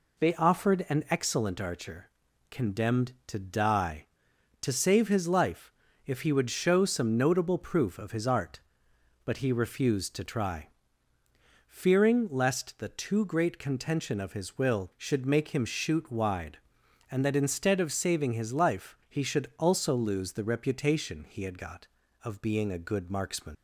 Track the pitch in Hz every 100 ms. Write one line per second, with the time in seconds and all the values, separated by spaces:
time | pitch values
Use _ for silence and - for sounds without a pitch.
0 | _ _ 160 165 165 180 208 185 180 151
1 | - 139 - 143 104 90 92 87 - 82
2 | - _ _ _ _ - 113 98 113 123
3 | 123 - - 107 95 107 107 104 87 76
4 | - _ _ _ _ _ - 131 185 208
5 | 214 202 170 185 120 85 - _ _ _
6 | - 127 160 135 120 - 170 180 190 -
7 | 117 113 143 180 170 175 - 175 104 98
8 | 107 113 117 123 85 - _ _ _ _
9 | _ _ - 110 131 120 113 - 127 104
10 | 90 - 92 117 98 80 76 _ _ _
11 | _ _ _ _ _ _ _ - 180 190
12 | 214 240 214 131 131 127 - - 110 -
13 | - 202 202 160 170 165 143 131 - 160
14 | - 104 95 107 92 - 131 107 92 _
15 | - 139 127 147 151 151 113 - - 160
16 | - 117 107 92 78 - _ _ _ _
17 | _ 131 139 139 139 - 196 190 165 -
18 | 180 170 135 113 110 135 175 95 - -
19 | _ 147 131 151 131 - 165 185 - 127
20 | 110 98 92 - 104 117 139 127 147 156
21 | - 80 78 - 95 92 90 87 - _
22 | _ _ 117 98 110 107 104 87 85 104
23 | 87 98 95 - - 76